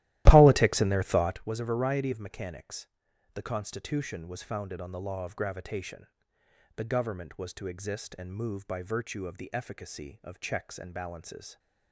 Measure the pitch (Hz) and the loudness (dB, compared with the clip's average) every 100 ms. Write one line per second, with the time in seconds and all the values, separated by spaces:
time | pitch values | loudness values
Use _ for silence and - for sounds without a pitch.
0 | _ _ - 156 147 127 113 - 98 98 | _ _ 10 12 12 10 4 4 2 2
1 | 92 90 87 - - 113 117 117 131 139 | 2 2 2 -4 -8 -6 -4 -2 0 -2
2 | 135 113 101 - 95 80 - - - _ | -2 -6 -10 -10 -10 -10 -14 -16 -16 _
3 | _ _ _ - - 110 104 101 - 147 | _ _ _ -12 -6 -6 -4 -10 -4 -4
4 | 139 90 82 90 - 107 98 90 90 92 | -4 -8 -8 -10 -6 -6 -6 -8 -8 -6
5 | 98 95 90 98 101 92 - 104 - - | -6 -6 -8 -4 -4 -4 -8 -8 -8 -14
6 | - _ _ _ _ _ _ - 110 123 | -20 _ _ _ _ _ _ -10 -4 -2
7 | 117 92 82 - 90 - 95 87 101 101 | -2 -6 -10 -8 -10 -6 -8 -6 -6 -6
8 | - - 90 98 117 98 - 92 92 113 | -10 -12 -10 -6 -6 -6 -6 -8 -4 -4
9 | 120 107 90 85 95 123 - 101 87 - | -4 -8 -8 -10 -8 -8 -8 -14 -12 -12
10 | 71 - - 92 - 95 - - 90 90 | -12 -14 -16 -12 -6 -6 -6 -14 -10 -8
11 | 87 85 - - - - _ _ _ | -8 -10 -14 -14 -16 -20 _ _ _